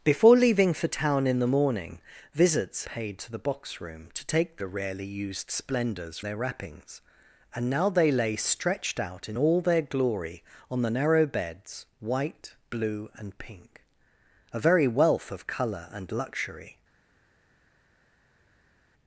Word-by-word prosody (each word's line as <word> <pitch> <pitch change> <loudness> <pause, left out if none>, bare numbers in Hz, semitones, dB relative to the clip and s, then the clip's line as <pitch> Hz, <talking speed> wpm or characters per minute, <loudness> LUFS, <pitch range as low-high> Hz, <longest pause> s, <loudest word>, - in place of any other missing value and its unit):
Before 190 +11 +9
leaving 215 -8 +5
for 165 - -2
town 140 -4 +1
in 130 -1 +2
the 125 +1 +1
morning, 135 -11 0 0.3
visits 165 0 +2
paid 105 -5 -7
to 115 - -11
the 115 - -6
box 140 +1 -6
room 80 0 -13
to - - -5
take 165 +1 0
the 95 - -6
rarely 95 0 -6
used 100 -1 -7
splendours 110 -11 -4
their 105 0 -5
wrappings, 125 +3 -8 0.5
and 120 +1 -2
now 170 +9 +2
they 175 -6 +4
lay 115 -5 +1
stretched - - 0
out 90 +4 -6
in 110 +3 -6
all 160 +6 +4
their 170 -2 +3
glory 105 - -2 0.3
on 125 -1 -2
the 115 - +1
narrow 155 +6 +3
beds, 95 - -7 0.2
white, 130 +7 -4 0.2
blue, 110 -2 -4
and 100 -2 -12
pink, 95 -6 -18 0.7
a 115 - -5
very 165 +2 +5
wealth 120 - +3
of - - -10
colour 85 +1 -4
and 95 -3 -11
luxury. - - -6
120 Hz, 145 wpm, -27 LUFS, 100-150 Hz, 0.7 s, Before